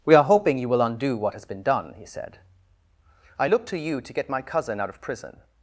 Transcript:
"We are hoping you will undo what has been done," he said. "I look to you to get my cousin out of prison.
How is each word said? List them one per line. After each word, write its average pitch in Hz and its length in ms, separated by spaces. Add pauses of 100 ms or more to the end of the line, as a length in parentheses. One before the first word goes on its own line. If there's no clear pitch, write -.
"We 156 120
are 147 80
hoping 165 340
you 123 120
will 123 120
undo 117 340
what 104 180
has 101 120
been 98 160
done," 95 340
he - 120
said. - 320 (960)
"I 131 100
look 226 200
to 165 120
you 147 240
to - 120
get 139 160
my 131 120
cousin 120 380
out 98 100
of - 120
prison. 107 400 (220)